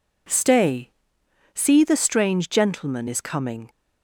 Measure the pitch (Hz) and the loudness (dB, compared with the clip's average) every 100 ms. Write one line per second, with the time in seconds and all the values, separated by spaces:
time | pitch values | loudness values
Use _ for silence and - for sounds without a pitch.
0 | _ _ - - - 254 175 127 120 _ | _ _ -6 -2 2 4 2 -2 -10 _
1 | _ _ _ _ _ - - 285 311 - | _ _ _ _ _ -6 2 4 4 0
2 | - 226 196 185 170 214 208 175 147 123 | 0 0 0 -2 0 0 0 -2 -6 -6
3 | 117 120 - 151 127 113 113 _ _ _ | -6 -8 -8 -6 -6 -8 -14 _ _ _